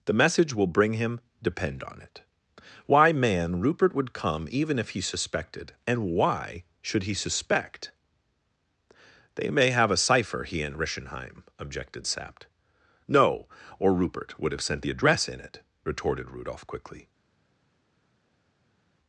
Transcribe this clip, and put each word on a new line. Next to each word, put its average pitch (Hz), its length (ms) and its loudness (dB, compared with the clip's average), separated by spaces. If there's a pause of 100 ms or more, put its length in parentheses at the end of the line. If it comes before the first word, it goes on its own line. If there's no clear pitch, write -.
The - 80 0
message 147 420 4
will 101 120 4
bring 104 260 4
him, 117 260 -2 (240)
depend 69 400 -4
on - 180 -14
it. - 200 -20 (680)
Why, 151 260 8
man, 90 480 2
Rupert 170 320 2
would 135 200 -2
come 80 360 -2
even 147 300 0
if 104 100 -4
he 101 120 -6
suspected; - 720 -8 (120)
and 117 240 0
why 95 540 -2 (180)
should 104 220 -2
he 101 100 -4
suspect?" - 800 -4 (1400)
"They - 160 -2
may 139 180 2
have 117 220 4
a 92 100 2
cipher, 117 420 0
he 76 200 -6
and 73 120 -8
Rischenheim," 67 680 -8 (160)
objected 69 480 -10
Sapt. - 400 -10 (600)
"No, 117 400 4 (320)
or 98 140 4
Rupert - 480 -2
would 73 120 0
have 71 120 -6
sent 73 160 -4
the 71 100 -4
address 135 360 2
in 62 140 -12
it," - 220 -20 (240)
retorted 67 440 -4
Rudolf 60 360 -12
quickly. - 420 -16 (2000)